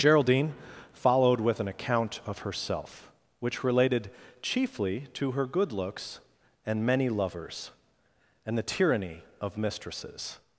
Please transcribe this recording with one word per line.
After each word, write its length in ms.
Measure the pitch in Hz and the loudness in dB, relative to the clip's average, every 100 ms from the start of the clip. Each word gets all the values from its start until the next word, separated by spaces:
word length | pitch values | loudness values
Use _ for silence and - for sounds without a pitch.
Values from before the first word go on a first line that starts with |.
Geraldine 540 | 147 156 123 131 156 143 - - - | 6 6 6 4 2 -6 -16 -18 -20
followed 460 | - 127 131 127 123 | 0 4 6 4 4
with 200 | 113 110 | 2 0
an 80 | 101 | -4
account 540 | - - 117 113 - | -4 0 0 0 -6
of 140 | - 101 | -8 -6
herself, 760 | 104 - - 85 - - - _ _ _ | -6 -6 -4 -6 -6 -18 -20 _ _ _
which 240 | 120 - | -6 -2
related 460 | 127 123 127 120 101 - - - | 2 4 4 2 -2 -16 -20 -10
chiefly 680 | - 247 262 - 98 107 139 | -4 -2 -2 -2 -2 -2 -8
to 200 | - 139 | -4 -2
her 140 | 127 127 | 0 -2
good 280 | 170 190 | 0 -2
looks 460 | 104 92 - - - _ _ _ _ | -2 -4 -6 -14 -16 _ _ _ _
and 220 | - 110 113 | -4 0 2
many 240 | 131 131 | 2 2
lovers, 600 | 104 95 87 78 - - _ _ _ _ _ _ _ - | 0 -2 -4 -10 -12 -14 _ _ _ _ _ _ _ -4
and 100 | 113 | -2
the 60 | |
tyranny 580 | 104 - 180 117 90 82 - _ | -2 2 2 2 -2 -10 -18 _
of 160 | 101 104 | -6 -2
mistresses. 840 | 107 - 87 - 78 - - - _ | -2 -4 -10 -10 -12 -12 -12 -14 _